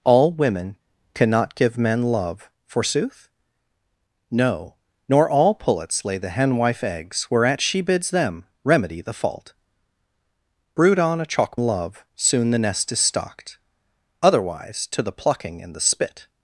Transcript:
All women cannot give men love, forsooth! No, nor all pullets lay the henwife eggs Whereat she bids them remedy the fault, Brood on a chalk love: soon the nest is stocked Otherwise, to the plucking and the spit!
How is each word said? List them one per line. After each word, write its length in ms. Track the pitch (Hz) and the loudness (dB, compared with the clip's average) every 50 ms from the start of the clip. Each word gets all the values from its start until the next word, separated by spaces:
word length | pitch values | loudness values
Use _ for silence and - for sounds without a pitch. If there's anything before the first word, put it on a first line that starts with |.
| _ | _
All 280 | 127 123 123 143 170 | 6 6 6 6 4
women 460 | 170 156 147 127 101 87 90 95 104 _ _ _ _ _ _ _ _ | 2 0 0 0 0 -2 -6 -8 -12 _ _ _ _ _ _ _ _
cannot 420 | - 127 110 113 113 110 - - | 2 2 4 4 2 0 -2 0
give 220 | - 131 117 117 | 0 0 0 2
men 260 | 120 117 110 113 120 120 | 0 0 0 0 0 0
love, 460 | 120 120 107 90 85 85 90 - - _ _ _ | 0 -2 -2 -2 -4 -6 -10 -16 -20 _ _ _
forsooth! 640 | _ - 123 110 - - 143 196 269 - - - _ _ _ _ _ _ _ _ _ _ _ _ _ _ _ _ _ _ _ _ _ | _ -4 -4 -2 0 -2 -2 -2 -4 -8 -16 -20 _ _ _ _ _ _ _ _ _ _ _ _ _ _ _ _ _ _ _ _ _
No, 440 | 117 117 127 127 98 78 85 - _ _ _ _ _ _ _ | 0 0 0 0 0 -4 -8 -14 _ _ _ _ _ _ _
nor 220 | - 135 143 156 - | 2 4 4 4 4
all 240 | 143 143 156 196 214 | 4 4 4 4 2
pullets 500 | _ - - 107 82 82 - - - - | _ 0 0 0 0 -2 -6 -8 -6 -4
lay 140 | 101 98 | -4 -4
the 140 | 95 95 92 | -4 -6 -6
henwife 520 | 85 127 135 135 127 117 117 120 120 - - | -2 0 0 0 2 2 0 0 0 -2 -6
eggs 460 | 104 87 80 80 92 - - - - | -6 -6 -6 -10 -8 -8 -8 -4 0
Whereat 320 | 123 117 117 123 139 135 | 0 2 2 2 0 0
she 200 | - - - 190 | -2 -2 -2 -2
bids 280 | 180 180 185 180 180 - | 0 0 -2 -2 -2 -2
them 360 | 180 180 156 104 85 82 - _ _ _ _ | -2 0 -2 -2 -4 -8 -14 _ _ _ _
remedy 380 | 131 165 151 95 78 82 85 | 4 4 4 2 -2 -8 -10
the 120 | - - 110 | -10 -10 -8
fault, 400 | - - - - - _ - _ _ _ _ _ _ _ _ _ _ _ _ _ _ _ _ _ _ _ _ _ _ _ _ _ | -4 -4 -4 -4 -6 _ -20 _ _ _ _ _ _ _ _ _ _ _ _ _ _ _ _ _ _ _ _ _ _ _ _ _
Brood 240 | 160 165 190 202 | 2 4 4 4
on 240 | 180 170 160 165 165 | 4 2 0 0 -4
a 40 | 160 | -4
chalk 340 | - - - 113 - - - | -4 0 -2 -2 0 -2 -2
love: 460 | 120 117 110 90 85 87 95 - _ _ _ | 0 0 0 -2 -4 -8 -10 -16 _ _ _
soon 340 | - - - - 123 117 117 | -2 0 2 2 4 2 2
the 100 | 120 113 | 2 2
nest 320 | 110 104 92 - - - | 0 -2 -2 -4 -6 -6
is 80 | 120 - | -4 -2
stocked 580 | - - - - - - - - - - - _ _ _ _ _ _ _ _ _ _ _ _ _ | -2 -2 -2 -4 -6 -6 -16 -20 -20 -20 -20 _ _ _ _ _ _ _ _ _ _ _ _ _
Otherwise, 640 | - 185 185 120 95 87 82 78 - 95 107 - - | 4 4 4 4 0 -4 -8 -10 -14 -14 -12 -12 -10
to 160 | - - - | -6 -6 -6
the 100 | 113 101 | -6 -6
plucking 480 | - - - 147 135 - - 85 82 85 | -8 -4 -2 -2 -2 -2 -8 -12 -12 -12
and 140 | 87 90 80 | -16 -16 -10
the 60 | - | -2
spit! 480 | - - - _ 104 - _ - - _ _ _ | -2 -2 -2 _ -8 -20 _ -20 -20 _ _ _